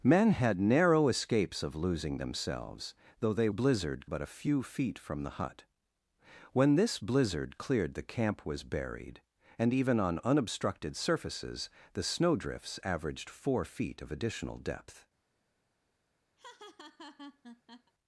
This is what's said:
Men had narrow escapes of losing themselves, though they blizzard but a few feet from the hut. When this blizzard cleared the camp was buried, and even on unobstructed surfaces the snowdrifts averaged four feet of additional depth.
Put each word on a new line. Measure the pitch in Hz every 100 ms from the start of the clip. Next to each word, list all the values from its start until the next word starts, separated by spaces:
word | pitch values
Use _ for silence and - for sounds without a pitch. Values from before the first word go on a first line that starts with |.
Men | 123 175 226
had | 147 123 92
narrow | 101 135 180 160 143
escapes | - - 113 85 -
of | 76
losing | 76 90 82 76 67
themselves, | 64 - - 64 55 53 - - - _
though | 113
they | 104 110
blizzard | 101 131 113 82 65
but | - 78
a | 71
few | - 147 147
feet | 117 - 127 -
from | - 76
the | 69
hut. | - 78 - - _ _ _ _ _ - - -
When | 123 139 147
this | 233 -
blizzard | 101 131 117 80 65 -
cleared | - 127 80
the | 67
camp | - - 110 101 -
was | 71
buried, | 64 78 65 58 - 62 _ _ _ -
and | 117
even | 131 131 117
on | 92 85
unobstructed | 117 147 110 - 104 - 78 71
surfaces | - 165 - - 64 60 - - -
the | -
snowdrifts | - - 175 135 73 64 - -
averaged | 98 85 78 65 -
four | - 143 123
feet | 80 - 90 -
of | 67
additional | 71 113 - 60 60
depth. | 65 65 - - _ _ _ _ _ _ _ _ _ _ _ _ _ _ 494 466 415 - - _ 302 285 285 _ 240 233 _ 247 _ _